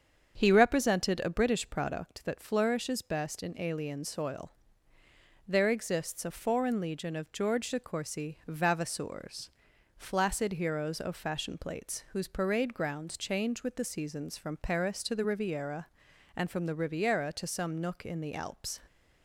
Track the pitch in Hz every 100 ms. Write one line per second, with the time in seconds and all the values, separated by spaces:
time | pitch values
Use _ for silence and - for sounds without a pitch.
0 | _ _ _ - 208 196 240 285 247 185
1 | - 180 - 170 240 220 - - 143 -
2 | 165 - - - - 214 220 240 - 254
3 | - 156 151 - 175 - 170 156 151 143
4 | 151 - 147 131 - _ _ _ _ -
5 | - - - - - 190 202 226 - 170
6 | - - 175 - 220 240 254 226 170 156
7 | 175 160 156 - 208 233 - 247 - 160
8 | 151 - 151 160 - 156 175 165 170 -
9 | - 50 50 - - _ _ _ _ -
10 | - 190 196 - 214 170 170 156 151 160
11 | 180 175 160 151 - - - - - -
12 | - 190 185 - 190 214 254 233 156 147
13 | 160 - - 196 226 233 254 247 240 -
14 | 151 147 151 - 156 151 - 170 185 202
15 | - 214 214 208 208 151 143 151 165 _
16 | - - - - 180 180 165 156 160 156
17 | 220 202 147 - 170 - 170 160 175 180
18 | - 165 151 - 165 - - - - _
19 | _ _